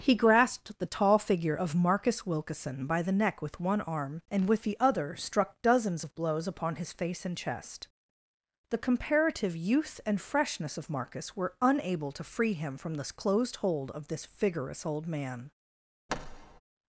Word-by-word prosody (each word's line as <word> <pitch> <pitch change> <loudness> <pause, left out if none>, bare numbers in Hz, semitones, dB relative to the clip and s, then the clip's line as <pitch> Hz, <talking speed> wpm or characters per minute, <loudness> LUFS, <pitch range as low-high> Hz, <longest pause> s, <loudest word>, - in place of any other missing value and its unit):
He 265 -3 +6
grasped 225 0 +5
the 180 - -3
tall 210 0 +5
figure 175 -7 +1
of 165 0 -2
Marcus 200 +7 +3
Wilkeson 150 -5 -4
by 165 +3 +1
the 185 - -2
neck 195 -3 +2
with 150 -1 -7
one 190 +4 +1
arm, 155 -3 -5
and 195 -1 +2
with 225 0 +4
the 210 -2 -2
other 255 - +2
struck 195 -1 -1
dozens 225 -9 +3
of 160 - -10
blows 165 0 -2
upon 170 -3 -3
his 175 -3 -7
face 175 -1 -5
and 180 -2 -4
chest. - - -7 0.8
The 230 - 0
comparative 250 - +2
youth 250 - 0
and 205 -2 +1
freshness 215 - -1
of 165 -1 -9
Marcus 130 -5 -6
were 185 -1 -3
unable 185 - +2
to 170 - -10
free 230 +6 0
him 155 -7 -5
from 155 +4 -7
the 140 - -5
closed 220 +5 +1
hold 160 -9 -1
of 150 -1 -11
this 160 -3 -6
vigorous 170 -8 -3
old 155 -1 -4
man. 140 -4 -6
180 Hz, 170 wpm, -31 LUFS, 155-215 Hz, 0.8 s, He